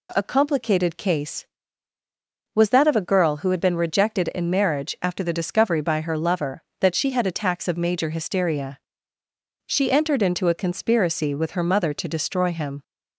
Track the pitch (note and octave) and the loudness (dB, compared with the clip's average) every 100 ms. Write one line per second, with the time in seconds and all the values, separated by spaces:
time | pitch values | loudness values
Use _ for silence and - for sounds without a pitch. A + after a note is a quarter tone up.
0 | - - - C4 D4 C#4 - F#3 F3+ - | -2 -4 0 0 2 0 2 2 2 0
1 | G3+ D#3 D3 - - _ _ _ _ _ | -2 0 -2 -10 -14 _ _ _ _ _
2 | _ _ _ _ _ - G#3+ B3+ D4+ B3 | _ _ _ _ _ 2 4 6 6 2
3 | F3+ G3 E3 D3 F#3+ F3+ F#3 E3+ E3+ G3 | 2 4 4 2 -2 2 0 0 0 0
4 | G#3+ - F3 - F3 F#3 G3 C#3+ C#3 - | 0 0 -2 -2 -2 0 0 0 -4 -4
5 | F3+ - F3 E3 E3 - A3 D#3+ D3+ D#3 | -6 -2 -4 -4 -2 0 2 0 0 -2
6 | D#3 D#3 E3+ F3 C#3 C3+ _ _ F#3+ - | -2 -2 0 0 -4 -6 _ _ 0 0
7 | C4+ B3+ G3 - G3 F3 - E3+ E3+ F3+ | -2 0 -2 -2 -4 -2 -4 -2 -2 -2
8 | D#3 D#3+ - F#3 F3+ D3 C3+ C#3 _ _ | -4 -4 -4 -2 0 -2 -6 -12 _ _
9 | _ _ _ _ _ _ - - C4+ C#4+ | _ _ _ _ _ _ -8 -2 2 2
10 | D#4 C#4 F#3+ F3 F3+ E3+ F3+ - - A#3 | 2 0 0 2 0 0 -2 -2 0 2
11 | F3 - D3 C#3+ D#3+ F#3 E3+ G3 E3+ D3 | 2 0 -2 -2 -2 -2 0 0 0 -4
12 | D3 D#3 - F#3 F3+ E3+ D3 C#3 _ _ | -6 -4 -4 -2 -2 -2 -6 -6 _ _
13 | _ | _